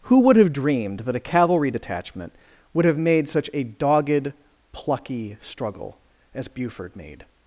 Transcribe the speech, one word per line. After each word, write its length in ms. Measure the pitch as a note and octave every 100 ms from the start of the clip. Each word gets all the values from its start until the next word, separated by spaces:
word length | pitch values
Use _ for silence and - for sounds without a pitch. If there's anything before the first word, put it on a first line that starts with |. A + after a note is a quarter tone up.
Who 160 | - C4
would 140 | B3+
have 180 | A3+ F#3+
dreamed 480 | C#3+ C#3 C3+ G#2 G2
that 140 | A2
a 40 | B2
cavalry 520 | - F3 F3 F3 C#3+
detachment 640 | A#2+ - F2 - F#2 F2 _ _ _ _
would 120 | D#3+
have 140 | E3 D3+
made 300 | E3 E3 D3
such 220 | D#3+ -
a 120 | D3
dogged, 680 | A#2+ A2 C#3+ D3+ C#3+ D3 C#3 - _ _ _
plucky 640 | - - C#3+ - B2 A2 G2+
struggle 580 | - - A2+ F#2+ - - _ _ _
as 140 | C3 C3
Buford 480 | B2+ A#2+ - F2
made. 300 | F#2+ D2+ D2 - _